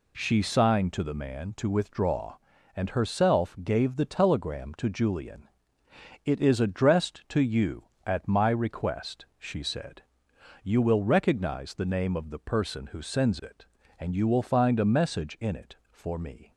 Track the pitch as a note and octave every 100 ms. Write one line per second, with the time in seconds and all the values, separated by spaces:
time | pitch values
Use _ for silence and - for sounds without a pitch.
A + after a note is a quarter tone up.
0 | _ - - A2+ G2 - A2+ G#2+ F#2 -
1 | D#2 D2+ C2+ C2 F2+ G2+ G#2+ G2+ G2+ -
2 | F2 B1+ G#1+ - _ _ _ - F#2+ B2+
3 | A2 - F#3 A2+ F2 - F2 A2 B2+ C3
4 | D3 - G3 C3+ F2 C#2+ C#2 - A#2 F#2+
5 | A2+ F2 C2 - - _ _ _ _ -
6 | - - - C#3+ C#3+ A#2 A2 - C3+ F3
7 | - - _ D3+ C3 A2+ F#2+ A#1+ _ _
8 | - F#2 - G2+ A2 A#2 A2+ - F#2+ -
9 | - - - _ - D#2+ C#2+ - - -
10 | _ _ _ _ - - F#2 A#2 A#2 A2
11 | G2+ F3 F#3+ A#2+ F2+ C2+ C#2 - F#2 F#2
12 | F#2 F2 D#2 D2+ - A2+ G2+ D#2+ C#2 -
13 | - C3+ B2+ F#2+ - _ - _ _ _
14 | F2 F#2 A2 B2 - B2 B2 A#2 G#2 A#2+
15 | E3+ - D#2 - A2 F2+ - - _ _
16 | F2 E2+ D#2+ - -